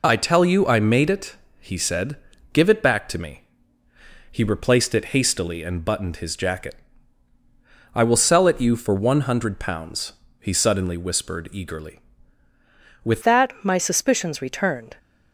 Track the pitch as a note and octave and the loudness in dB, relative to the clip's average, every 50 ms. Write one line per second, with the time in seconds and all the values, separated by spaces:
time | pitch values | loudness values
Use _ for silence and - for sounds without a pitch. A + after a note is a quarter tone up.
0 | - A2 A#2 A2 - - E3+ F3 F3+ F3+ F3+ G3 G3 - A#2+ A2 G#2 G#2+ A#2 B2+ | 4 2 2 2 2 2 4 4 4 4 4 2 2 2 2 2 4 4 4 4
1 | D3+ D#3+ G3 G3 - - - - _ _ _ _ - - G2 E2+ - - F2 F2 | 2 2 0 -4 -6 -16 -18 -20 _ _ _ _ -12 -10 -6 -6 -4 -4 -2 -4
2 | G2 C3 D3 - - - - _ - - _ D3 E3 G3 A3 A3 - C3+ A2+ G#2 | -4 -6 -8 -14 -16 -20 -20 _ -20 0 _ 4 4 4 4 4 4 2 2 0
3 | - - - E2+ F2 D2+ C2 - _ _ _ _ _ _ _ _ _ _ _ _ | -4 -6 -8 -8 -8 -10 -14 -20 _ _ _ _ _ _ _ _ _ _ _ _
4 | - - - - - - - - A2+ G2 G2+ - - - B2 B2 - - - A2 | -20 -20 -20 -20 -20 -10 -4 -2 0 0 -2 -2 2 2 2 2 2 0 -2 -4
5 | - - - C3+ B2+ - - - F2 E2+ E2+ E2+ D#2+ F2 F2+ F2 D#2+ G#2 G#2+ - | -2 0 -2 0 0 0 -2 -2 -6 -6 -8 -8 -6 -6 -6 -4 -4 -4 -4 -4
6 | G2+ F2 E2 - F2 D#2+ - - F#2+ F2+ F#2 F2+ - - - - _ _ _ - | -4 -8 -6 -8 -8 -10 -6 -4 -4 -4 -4 -4 -10 -16 -16 -18 _ _ _ -20
7 | _ _ _ _ _ _ _ _ _ _ _ _ _ _ - _ _ _ - A#2 | _ _ _ _ _ _ _ _ _ _ _ _ _ _ -20 _ _ _ 0 0
8 | A#2 A#2 A#2+ A#2 - - E3+ F3 F#3+ F3 D#3+ - B2 A#2 A#2+ A#2 - - G2+ G2 | 2 4 4 2 4 4 4 6 6 4 2 2 2 0 0 0 0 -2 0 2
9 | G#2 A#2+ C3+ D3 C#3 C3+ B2 A#2+ A#2 A2 G2 - - - F2 D#2+ D#2+ E2 - - | 2 2 2 2 0 0 -2 -2 -2 -4 -4 -4 -6 -6 -6 -6 -10 -10 -10 -10
10 | - - - _ _ _ _ _ _ G#2 F2+ - - A2+ G2+ F#2+ F#2 F2+ F2 E2+ | -10 -10 -14 _ _ _ _ _ _ -4 -2 0 2 2 2 0 -2 -4 -4 -6
11 | F2 F#2 F2 - - - F2 E2+ D#2+ D#2+ F2 G2 F2+ D#2 D#2+ D#2 D#2 D#2 - _ | -6 -4 -6 -6 -6 -6 -10 -10 -10 -10 -12 -12 -10 -10 -12 -12 -12 -16 -20 _
12 | _ _ _ _ - _ _ _ _ _ _ _ _ _ _ _ _ - _ _ | _ _ _ _ -20 _ _ _ _ _ _ _ _ _ _ _ _ -20 _ _
13 | _ A2+ A2+ - - A#3 A#3 B3 C4+ C4 - - - G3 F#3 F3+ - - E3+ - | _ -2 -2 2 2 4 4 4 4 2 -2 -6 -2 -2 0 0 0 -2 -4 0
14 | - - B3+ - - E3+ D3 - C3+ B2+ - - - F#3 D3 A#2+ A2+ - - - | 0 0 0 0 -2 -6 -6 -8 -8 -10 -6 -2 -2 -2 -2 -4 -10 -18 -20 -20
15 | _ _ _ _ _ _ | _ _ _ _ _ _